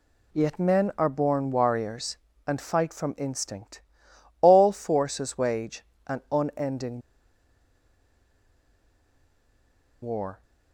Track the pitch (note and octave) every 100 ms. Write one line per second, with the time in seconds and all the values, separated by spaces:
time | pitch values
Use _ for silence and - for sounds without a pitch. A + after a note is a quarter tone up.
0 | _ _ _ D#3 D3+ - F3+ F#3+ G3+ -
1 | D#3 C#3 C#3+ C#3 C3+ B2+ B2 A#2 G#2+ A#2
2 | - - _ _ - C#3 - E3+ E3 -
3 | D3 - C#3 C3 - G2+ G#2 - _ _
4 | _ - - _ F3 F#3 G3+ G3 - D3+
5 | C#3 - C3+ - B2 A2+ A2+ - _ _
6 | - C3 _ D3 D3 - C#3 C3 B2+ A#2+
7 | - _ _ _ _ _ _ _ _ _
8 | _ _ _ _ _ _ _ _ _ _
9 | _ _ _ _ _ _ _ _ _ _
10 | A#2+ A2+ F#2+ F#2+ _ _ _